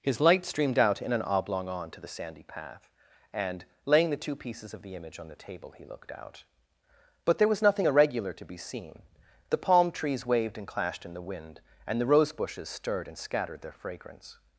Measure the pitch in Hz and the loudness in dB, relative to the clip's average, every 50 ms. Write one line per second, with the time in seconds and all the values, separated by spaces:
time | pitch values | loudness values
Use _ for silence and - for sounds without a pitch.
0 | _ 143 123 - 147 165 185 180 - - - - 151 135 120 135 117 104 98 - | _ -2 0 6 6 6 6 6 2 -4 -2 0 0 4 6 6 6 6 4 0
1 | - 117 123 113 - - 98 95 92 - 98 92 92 92 92 90 85 82 - - | 0 -2 0 0 2 2 2 2 2 0 -4 -2 -2 -4 -6 -6 -6 -8 -10 -14
2 | 78 78 - - 87 82 80 82 82 - - - 78 69 57 - _ _ _ _ | -14 -12 -8 -8 -8 -8 -10 -14 -18 -14 -12 -12 -12 -12 -14 -16 _ _ _ _
3 | _ _ _ _ _ _ - 107 101 92 92 90 - _ _ _ _ 143 147 156 | _ _ _ _ _ _ -6 -4 -4 -4 -4 -8 -12 _ _ _ _ 4 4 4
4 | 170 165 147 147 - - 143 143 - 123 110 - 107 104 - 95 101 98 95 87 | 6 4 0 -4 -4 -6 -6 -6 -6 -10 -10 -8 -10 -12 -12 -12 -12 -10 -10 -10
5 | 85 80 - - 82 80 76 - - - 92 82 - 69 - - 76 - 53 - | -10 -10 -12 -12 -12 -12 -14 -14 -12 -14 -12 -12 -12 -16 -16 -16 -14 -14 -14 -14
6 | - - - - - - - - - _ _ _ _ _ _ _ _ _ _ _ | -12 -14 -14 -12 -12 -14 -16 -18 -20 _ _ _ _ _ _ _ _ _ _ _
7 | _ _ _ _ _ - 165 - 214 220 214 196 214 208 196 - 185 156 135 143 | _ _ _ _ _ 0 4 4 4 4 4 4 4 4 4 6 2 6 8 6
8 | 151 151 123 117 101 95 85 - 95 - 90 87 - - - 117 87 80 - - | 6 6 4 -2 -4 -4 -6 -8 -10 -12 -10 -12 -10 -8 -8 -8 -10 -10 -16 -18
9 | - _ _ _ - _ _ _ _ _ - - - - 185 180 175 175 170 - | -20 _ _ _ -20 _ _ _ _ _ -4 -2 4 6 6 6 6 4 0 -2
10 | - 147 139 117 - 123 123 120 113 110 101 110 101 - - 104 92 87 90 - | -2 -2 -2 -2 0 2 2 2 2 0 -4 -8 -12 -6 -4 -2 -2 -2 -4 -6
11 | - 90 87 87 87 92 95 85 80 80 78 - _ _ - _ - - 113 117 | -12 -10 -10 -10 -8 -8 -8 -10 -10 -14 -16 -18 _ _ -20 _ -8 -4 -2 -2
12 | 120 123 143 151 156 143 - - 104 - - - 82 - - - - 120 104 92 | 2 6 6 6 6 4 0 -4 -4 -4 -4 -10 -10 -10 -12 -8 -6 -4 -4 -4
13 | 82 - 80 - - - - 113 92 - 80 76 - 80 - _ - 95 90 87 | -6 -8 -12 -14 -8 -4 -4 -4 -4 -4 -8 -12 -12 -14 -14 _ -10 -10 -10 -10
14 | - - - - - - - _ _ _ _ | -14 -16 -18 -16 -20 -20 -20 _ _ _ _